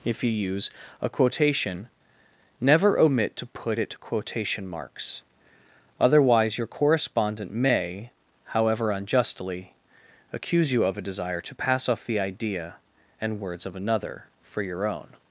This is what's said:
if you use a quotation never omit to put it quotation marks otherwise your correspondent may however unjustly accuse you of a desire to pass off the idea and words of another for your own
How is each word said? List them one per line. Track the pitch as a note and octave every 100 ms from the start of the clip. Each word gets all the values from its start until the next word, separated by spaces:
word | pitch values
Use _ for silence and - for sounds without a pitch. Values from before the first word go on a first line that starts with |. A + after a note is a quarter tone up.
if | B2+ A2+
you | A#2+
use | A2 F#2+ G2 - - - -
a | A#2+
quotation | - B2+ - D3 C#3+ G2 F2+ A#2 _ _ _ _ _ _ _
never | C3 D#3+ G3+ -
omit | D#3 C3 G#2+ -
to |
put | A#2+ - A#2 A2
it | G#2 -
quotation | - A2+ - A#2 G#2 - F#2+
marks | E2+ C2 - - - _ _ _ _ _ _ _ _
otherwise | B2+ D3+ C3+ A#2 A2+ A2+
your | A2+
correspondent | - D3 D#3+ - - G#2 G#2+ G2+
may | A2 C3+ A2 F2+ F#2+ A#2+ _ _ _
however | - A2+ A2+ A2 A2
unjustly | G2 G2+ B2+ A#2+ - F#2 F2+ F#2 _ _ _ - _ _
accuse | A#2+ - E3+ D3+
you | B2
of | F#2+ G2
a |
desire | F#2+ F#2+ F2+ F2
to | -
pass | B2 - C3 -
off | A#2
the | - G#2+
idea | G2 F#2+ A2 F#2 E2 - _ _ _ _
and | A2 G#2+
words | G2 F2
of | G2
another | F#2 G2+ A2 E2+ A#1+ - _ _
for | -
your | G2 F2+ G#2
own | E2+ - - _